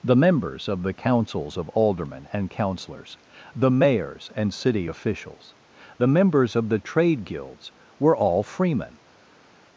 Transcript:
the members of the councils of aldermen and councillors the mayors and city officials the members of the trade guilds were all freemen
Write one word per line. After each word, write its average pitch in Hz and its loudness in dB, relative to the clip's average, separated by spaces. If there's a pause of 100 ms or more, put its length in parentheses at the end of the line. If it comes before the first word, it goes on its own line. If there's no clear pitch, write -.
the 123 4
members 123 2
of 95 -4
the 92 -4
councils 110 -2
of 82 -8
aldermen 82 -2
and 98 -4
councillors - -8 (360)
the 131 2
mayors 127 0
and 107 -2
city 107 -2
officials - -8 (420)
the 123 2
members 151 4
of 113 0
the 107 2
trade 160 0
guilds 69 -12 (240)
were 147 4
all 101 2
freemen 165 -2 (760)